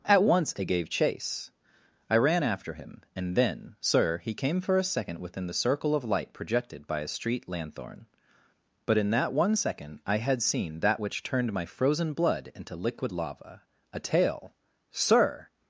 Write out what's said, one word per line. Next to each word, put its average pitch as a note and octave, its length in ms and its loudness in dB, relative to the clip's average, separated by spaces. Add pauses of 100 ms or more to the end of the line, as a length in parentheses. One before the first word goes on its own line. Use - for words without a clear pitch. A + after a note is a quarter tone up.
At G2 180 8
once D#3+ 340 4
I G2 60 -2
gave F2 260 0
chase. - 600 -2 (580)
I A2+ 80 6
ran D#3 260 4
after G2 300 -2
him, C#2 280 -14 (140)
and F2+ 220 -2
then, F#2 420 0
Sir, F2 380 2
he A2 160 -6
came D3 260 0
for F#3+ 180 0
a F#3 60 2
second F#2 360 -4
within F2+ 280 -6
the F2 60 -6
circle D3 420 0
of C#3 80 -2
light G2+ 300 -2
projected F2+ 540 -4
by D2+ 140 -2
a D2+ 60 -4
street - 420 -4
lanthorn. D#2 580 -8 (800)
But A2 120 4
in G#2 120 2
that A#2+ 220 0
one F3 220 2
second D2+ 520 -4
I G#2 120 0
had B2 240 0
seen E2 380 -2
that G#2+ 220 2
which - 240 -4
turned B2 280 -2
my F2+ 140 -2
frozen D3+ 480 0
blood A2 400 0
into F2+ 220 -10
liquid G#2+ 360 -4
lava, E2 520 -8 (300)
a - 60 -6
tail, D#3 540 0 (380)
Sir! - 560 2 (220)